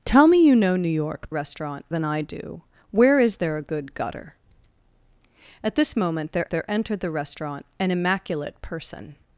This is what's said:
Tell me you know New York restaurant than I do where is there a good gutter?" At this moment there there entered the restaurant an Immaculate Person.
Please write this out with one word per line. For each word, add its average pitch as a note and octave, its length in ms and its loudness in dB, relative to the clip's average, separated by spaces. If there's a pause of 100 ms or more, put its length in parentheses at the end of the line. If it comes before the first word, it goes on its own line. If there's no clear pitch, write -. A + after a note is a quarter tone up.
Tell C#4+ 220 8
me F4 180 8
you C#4 100 8
know F#3+ 200 4
New F3+ 140 -2
York D#3 400 -4
restaurant D3 580 -8
than E3 160 -2
I D3+ 160 -2
do - 420 -10 (280)
where B3+ 280 6
is A#3 180 2
there D#3+ 200 -2
a D3+ 60 -6
good C#3+ 320 -8
gutter?" - 400 -8 (1300)
At G#3+ 120 -4
this G3+ 200 0
moment E3 380 -2
there E3+ 180 -2
there - 180 -4
entered G#3 320 -4
the F3 100 -4
restaurant D3 540 -8 (140)
an F#3 120 0
Immaculate F3+ 720 -4
Person. - 540 -12 (240)